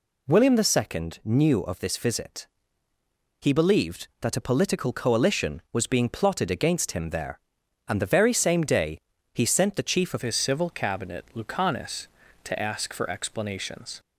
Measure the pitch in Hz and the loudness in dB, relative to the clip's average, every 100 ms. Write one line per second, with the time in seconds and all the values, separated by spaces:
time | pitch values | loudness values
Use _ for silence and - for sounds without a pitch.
0 | _ _ - 180 269 233 202 143 110 82 | _ _ 4 6 6 6 4 2 0 -6
1 | 82 - 110 120 156 113 - 95 95 - | -6 -8 0 4 6 4 0 -4 -4 -2
2 | 120 - - - - _ _ _ _ _ | -2 -2 -8 -14 -18 _ _ _ _ _
3 | _ _ _ _ 143 139 170 202 82 90 | _ _ _ _ 2 4 4 4 2 -6
4 | - _ 117 - - 127 - - 131 - | -16 _ -4 -4 0 2 2 0 -4 -2
5 | 127 113 175 - 78 73 _ 120 - 123 | 2 4 4 2 -4 -6 _ -4 0 0
6 | 120 - 196 180 90 90 160 180 - - | 0 2 0 0 -2 0 0 0 -2 -4
7 | 82 82 69 - _ _ _ _ - 107 | -4 -6 -6 -12 _ _ _ _ -4 -2
8 | 98 165 226 233 175 170 151 113 78 78 | 2 2 4 2 2 0 2 0 0 -6
9 | _ _ _ - 117 - 202 - - - | _ _ _ -2 2 2 2 0 -2 -2
10 | 180 113 123 - - 139 175 - 107 95 | -2 -4 -4 -2 -2 -2 -4 -2 -4 -4
11 | 90 87 - 117 110 - 185 123 - - | -6 -10 -10 -12 -8 -2 -2 -2 -8 -12
12 | - _ - _ - - 107 104 - - | -14 _ -20 _ -8 -4 -4 -6 -10 -6
13 | 110 92 - - 104 95 - - 120 - | -6 -6 -8 -6 -6 -6 -10 -12 -14 -16
14 | _ | _